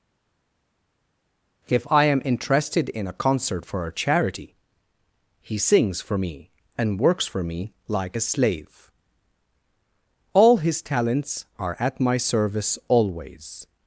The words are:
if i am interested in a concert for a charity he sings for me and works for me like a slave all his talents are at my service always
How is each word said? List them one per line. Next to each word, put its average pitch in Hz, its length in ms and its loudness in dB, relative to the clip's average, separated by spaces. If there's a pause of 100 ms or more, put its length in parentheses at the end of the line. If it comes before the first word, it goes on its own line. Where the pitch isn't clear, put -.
(1700)
if 120 220 0
i 151 160 6
am 139 200 2
interested - 640 0
in 101 180 -6
a 90 60 -6
concert 123 520 -2
for 90 200 -4
a 82 60 -6
charity 139 640 -2 (920)
he 107 120 -4
sings 117 420 2
for - 180 -4
me 85 360 -6 (260)
and 107 220 -2
works 175 260 0
for 95 180 -6
me 85 300 -6 (160)
like 95 300 -4
a 117 40 -2
slave 104 680 -4 (1400)
all 226 240 8
his 160 240 -2
talents 127 640 -2 (140)
are 87 180 -4
at 131 220 -4
my 123 180 2
service 107 680 -2
always 82 800 -2 (180)